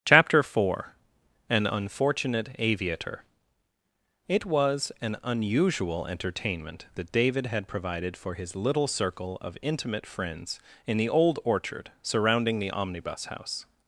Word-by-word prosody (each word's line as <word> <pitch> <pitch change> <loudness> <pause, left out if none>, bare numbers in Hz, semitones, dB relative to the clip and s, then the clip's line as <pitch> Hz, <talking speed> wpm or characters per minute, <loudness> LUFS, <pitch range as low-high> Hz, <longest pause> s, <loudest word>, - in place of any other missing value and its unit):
CHAPTER - - +10
four - - -1 0.5
AN 110 -3 +4
UNFORTUNATE 115 +4 0
AVIATOR 100 -7 -1 1.0
It 205 +3 +2
was 140 -4 +2
an 110 -3 -3
unusual 115 - +1
entertainment 90 -2 -5
that 90 -2 -8
David 125 +3 +3
had 110 -4 -3
provided 90 -3 -4
for 90 -3 -7
his 90 0 -9
little 140 +9 +1
circle 95 -5 -2
of 90 -1 -9
intimate 130 -7 -3
friends 85 -4 -6 0.3
in 110 -1 +1
the 110 +1 +2
old 165 +2 +5
orchard - - -2
surrounding 110 0 +3
the 95 -1 -2
Omnibus 95 -4 -5
House. - - -7
110 Hz, 125 wpm, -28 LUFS, 90-130 Hz, 1.0 s, CHAPTER